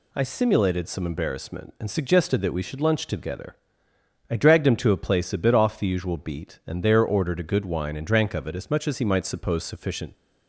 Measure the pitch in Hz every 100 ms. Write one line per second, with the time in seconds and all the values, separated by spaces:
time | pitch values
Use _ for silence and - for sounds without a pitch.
0 | _ - 135 - 247 160 98 87 87 -
1 | 87 82 78 67 - - - _ 107 -
2 | 135 180 - 120 92 76 - 135 156 156
3 | - 95 - 65 - - _ _ _ _
4 | _ _ _ 113 151 160 143 117 113 95
5 | - 92 87 92 110 120 107 - 98 92
6 | 90 82 78 73 85 - - 87 104 110
7 | 113 101 87 85 80 98 98 82 73 76
8 | 80 110 107 80 69 92 - 151 - 131
9 | 110 95 - - - 82 - - 101 -
10 | 76 - _ _